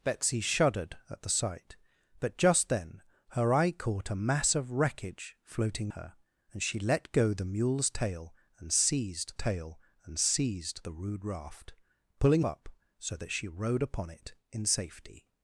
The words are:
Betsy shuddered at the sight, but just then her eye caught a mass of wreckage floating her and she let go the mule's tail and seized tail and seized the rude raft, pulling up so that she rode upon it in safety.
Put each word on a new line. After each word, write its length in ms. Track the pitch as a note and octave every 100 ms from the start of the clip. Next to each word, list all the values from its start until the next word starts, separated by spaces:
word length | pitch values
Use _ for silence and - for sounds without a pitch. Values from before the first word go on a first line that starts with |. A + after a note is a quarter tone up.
Betsy 360 | - - - A#2+
shuddered 580 | - - D3+ G#2 E2 - _
at 120 | -
the 80 | -
sight, 460 | - G2 F2 _ - _ _ _ -
but 180 | A#2+ -
just 320 | F3+ E3+ -
then 340 | A#2 E2 F#2 - _ _
her 240 | B2 A#2
eye 180 | C3 F3
caught 400 | E3+ B2 G2 -
a 40 |
mass 400 | G2 A2 C#3+ -
of 160 | D#3 B2
wreckage 680 | B2 D3 - F#2+ - - -
floating 500 | - - A2 - G#2
her 280 | E2+ E2 - _ _ _
and 100 | G2+
she 180 | - G#2+
let 320 | G2+ D#3 -
go 220 | C#3+ A2+
the 120 | G2
mule's 440 | F#2 G2+ B2 C3+ C#3
tail 440 | - A2 E2+ D#2+ - _ _
and 120 | E2
seized 640 | - - C#3+ G#2 E2 -
tail 460 | - A#2 F#2 D#2+ E2 _ _ -
and 120 | D#2+
seized 640 | - - C3+ F#2+ D#2+ -
the 100 | F2
rude 320 | D#2+ G2 G#2
raft, 500 | G#2 F2+ D2 - - - _ _ _ _
pulling 260 | C#3 D#3+
up 260 | C3 C#2+ - - _ _
so 180 | - D#2+
that 160 | E2
she 160 | - G2
rode 340 | E2 A2+ B2
upon 280 | C#3 - E2+
it 240 | E2 - - _
in 120 | A2
safety. 680 | G#2+ - F2 - - - _ _